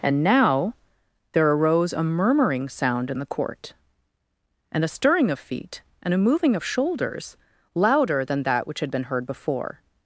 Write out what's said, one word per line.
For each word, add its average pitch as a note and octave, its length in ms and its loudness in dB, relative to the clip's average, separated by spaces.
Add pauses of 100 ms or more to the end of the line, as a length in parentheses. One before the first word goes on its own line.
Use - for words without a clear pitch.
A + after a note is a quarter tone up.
And C#3 220 2
now F#3+ 500 2 (600)
there D#3+ 180 4
arose D#3+ 420 2
a E3+ 100 -2
murmuring E3 680 0
sound B2 400 -2
in C3 100 -4
the C#3+ 60 -6
court, - 480 -6 (960)
and D#3+ 120 0
a E3 60 -2
stirring D4 400 2
of C#3 100 -2
feet - 420 -10 (220)
and F3 100 0
a F#3 60 2
moving B3+ 360 2
of E3 100 -4
shoulders, C4 720 -4 (380)
louder F#3+ 500 2
than C#3 180 -2
that B2+ 220 0
which D3+ 140 -10
had C#3 120 -4
been C3 140 -4
heard B2+ 200 -4
before. - 560 -6 (240)